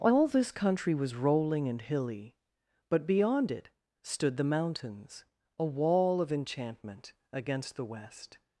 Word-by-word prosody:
All 255 Hz, +7 st, +7 dB
this 265 Hz, -5 st, +2 dB
country 190 Hz, -4 st, +1 dB
was 135 Hz, -4 st, -2 dB
rolling 150 Hz, +3 st, +2 dB
and 120 Hz, -1 st, -3 dB
hilly, 120 Hz, -4 st, -5 dB, 0.5 s
but 165 Hz, -2 st, +2 dB
beyond 215 Hz, -, +3 dB
it -, -, -8 dB, 0.3 s
stood 145 Hz, -5 st, -1 dB
the 145 Hz, -, 0 dB
mountains, 145 Hz, -8 st, -3 dB, 0.3 s
a -, -, 0 dB
wall 175 Hz, +5 st, +3 dB
of 165 Hz, -, -2 dB
enchantment, 115 Hz, -7 st, -6 dB, 0.2 s
against 135 Hz, +1 st, -5 dB
the 130 Hz, -, -6 dB
west. 110 Hz, -1 st, -14 dB
145 Hz, 140 wpm, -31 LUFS, 125-175 Hz, 0.5 s, All